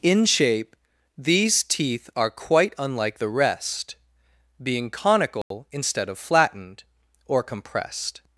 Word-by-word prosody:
In 195 +6 +4
shape 110 - +3 0.4
these 185 +10 +4
teeth 125 -7 -2
are 110 0 0
quite 165 - +2
unlike 115 -6 -3
the - - -3
rest, 135 +6 -1 0.7
being 120 -3 -3
conical 140 - 0
instead 140 -7 -2
of 95 - -9
flattened 100 - +1 0.4
or - - +1
compressed." - - -7
135 Hz, 115 wpm, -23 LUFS, 110-165 Hz, 0.7 s, In